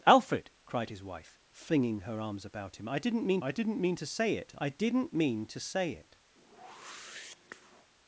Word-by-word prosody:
'Alfred,' - - +8
cried 120 -2 -3
his 105 -4 -12
wife, 90 -4 -13
flinging 120 -9 +1
her 110 -1 -6
arms 105 -3 -6
about 100 -4 -10
him, 105 - -10
'I 140 +4 -1
didn't 235 +2 0
mean 185 0 +3
I - - -2
didn't 220 -2 -1
mean 175 0 +2
to 155 - -7
say 225 - +1
it, - - -9
I 145 -2 -1
didn't 235 - +1
mean 125 -9 +1
to - - -10
say 185 -4 -1
it! - - -17
140 Hz, 180 wpm, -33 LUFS, -, -, Alfred